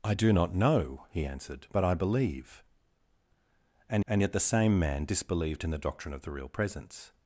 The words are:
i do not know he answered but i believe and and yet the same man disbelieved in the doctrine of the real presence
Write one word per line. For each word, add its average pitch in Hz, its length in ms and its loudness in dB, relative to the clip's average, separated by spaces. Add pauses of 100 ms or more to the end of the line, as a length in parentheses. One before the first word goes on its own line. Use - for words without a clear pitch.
i 107 100 0
do 110 200 4
not 87 220 4
know 95 560 0
he 80 160 -4
answered 69 460 -10
but 98 120 2
i 90 100 2
believe 92 680 -2 (1200)
and 107 180 0
and 104 160 2
yet 98 120 2
the 98 60 0
same 110 400 4
man 73 260 0
disbelieved 82 580 -2
in 82 80 -2
the 78 60 -2
doctrine 71 380 -6
of 71 80 -14
the - 80 -10
real 67 180 -10
presence - 640 -8 (140)